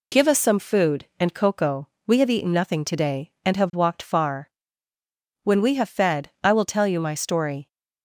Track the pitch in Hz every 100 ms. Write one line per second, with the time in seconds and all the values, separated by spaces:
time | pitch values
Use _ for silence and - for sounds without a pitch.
0 | _ 254 294 277 - 202 - 208 165 143
1 | - _ 175 - 202 - 151 139 143 _
2 | - 247 262 233 180 175 180 160 151 156
3 | 151 135 143 _ 190 190 190 175 170 -
4 | - 170 151 135 135 _ _ _ _ _
5 | _ _ _ _ - 202 226 277 202 -
6 | 190 147 143 _ 196 220 196 208 208 170
7 | 160 151 - 170 151 139 147 _ _ _